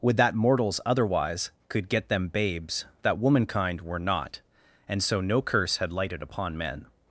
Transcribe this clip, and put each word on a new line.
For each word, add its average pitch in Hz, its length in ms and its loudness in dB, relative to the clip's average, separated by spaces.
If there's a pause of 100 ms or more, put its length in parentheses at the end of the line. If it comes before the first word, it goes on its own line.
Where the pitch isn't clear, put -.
Would 117 140 4
that 120 160 4
mortals 113 500 2
otherwise 90 680 0 (180)
Could 95 200 -4
get 113 200 0
them 92 180 0
babes, 85 580 -2 (180)
that 104 160 2
womankind 104 640 2
were 85 180 -6
not, 85 420 -2 (480)
And 98 140 -2
so 101 180 0
no 107 220 0
curse 95 340 0
had 87 160 -4
lighted 87 300 -4
upon 82 340 -6
men. 76 300 -6 (220)